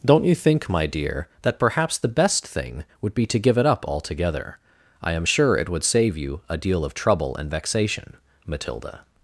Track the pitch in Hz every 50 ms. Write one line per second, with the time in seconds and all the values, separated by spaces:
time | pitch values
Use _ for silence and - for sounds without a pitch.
0 | - 123 143 160 - 180 170 - - 156 156 151 - - 92 82 78 73 73 78
1 | 73 73 - - - _ _ _ - 127 - _ 127 117 - 160 165 160 - -
2 | - 117 113 151 170 196 - - - - - - 65 60 60 73 - _ _ _
3 | - 107 - 127 113 - - 113 98 131 117 120 123 147 127 - - - 71 73
4 | - - - 73 87 87 73 - - - - _ _ _ _ _ _ _ _ _
5 | - 82 85 82 85 - - - 147 131 101 - 82 - 87 80 - - - 117
6 | 113 113 85 78 71 67 69 - _ _ 82 80 - 95 95 85 76 69 - -
7 | - - 101 85 82 67 64 - 76 73 78 78 - - - 110 107 107 - -
8 | - - - - _ _ _ _ _ - 78 71 - - 60 58 - - - -
9 | - _ _ _